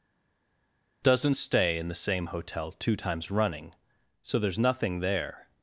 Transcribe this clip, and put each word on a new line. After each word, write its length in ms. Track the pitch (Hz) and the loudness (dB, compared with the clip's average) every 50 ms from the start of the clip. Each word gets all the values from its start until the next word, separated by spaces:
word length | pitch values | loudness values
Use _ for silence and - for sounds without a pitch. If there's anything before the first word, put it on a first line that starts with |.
| _ _ _ _ _ _ _ _ _ _ _ _ _ _ _ _ _ _ _ _ - | _ _ _ _ _ _ _ _ _ _ _ _ _ _ _ _ _ _ _ _ 4
Doesn't 300 | 135 131 123 - 143 | 4 4 6 4 2
stay 460 | 139 - - - - 113 92 87 82 82 | 2 2 0 2 2 4 4 4 2 0
in 100 | 82 85 | -2 -2
the 80 | 85 | -2
same 320 | - - 104 98 92 87 | -2 0 0 0 -2 -2
hotel 460 | 85 - 87 82 - - 85 80 80 | -4 -6 -6 -8 -6 -6 -6 -6 -6
two 220 | - _ - 120 | -8 _ 0 0
times 380 | 107 - - 95 85 82 80 - | 0 0 0 -4 -4 -4 -4 -2
running, 420 | 98 107 110 98 80 76 78 73 - _ _ _ _ _ _ _ _ _ | 0 0 0 0 -2 -6 -12 -16 -20 _ _ _ _ _ _ _ _ _
so 160 | _ - - | _ -2 0
there's 220 | 117 104 101 90 104 | 0 0 0 0 2
nothing 400 | 117 127 127 - - 98 90 90 | 2 2 2 0 -2 -2 -2 -2
there. 500 | 87 92 101 87 73 92 - - - _ _ _ | 0 0 0 0 -2 -6 -10 -16 -20 _ _ _